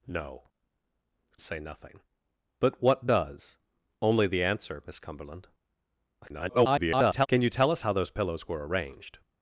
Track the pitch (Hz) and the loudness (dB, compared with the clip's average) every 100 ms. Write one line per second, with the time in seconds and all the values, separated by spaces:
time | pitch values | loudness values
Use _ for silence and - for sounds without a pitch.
0 | - 85 71 65 _ _ _ _ _ _ | -8 -8 -8 -14 _ _ _ _ _ _
1 | _ _ _ - - 80 76 76 - - | _ _ _ -18 -12 -10 -10 -14 -20 -20
2 | _ _ _ _ _ _ 127 - 123 131 | _ _ _ _ _ _ -2 2 2 2
3 | 123 110 76 71 - - _ _ _ _ | 2 2 0 -8 -18 -20 _ _ _ _
4 | 107 113 98 90 90 104 - 73 - - | 2 4 4 2 0 -2 -6 -12 -12 -16
5 | - 73 73 85 - _ _ _ _ _ | -14 -14 -14 -16 -18 _ _ _ _ _
6 | _ _ - 73 - - - 143 87 131 | _ _ -16 -8 -2 4 4 4 2 4
7 | 117 90 131 123 120 123 135 165 110 95 | 4 4 2 4 2 2 0 2 0 0
8 | 87 - 98 101 - 80 73 92 73 - | -2 -2 -2 -4 -6 -8 -2 -4 -4 -12
9 | - - _ _ | -20 -20 _ _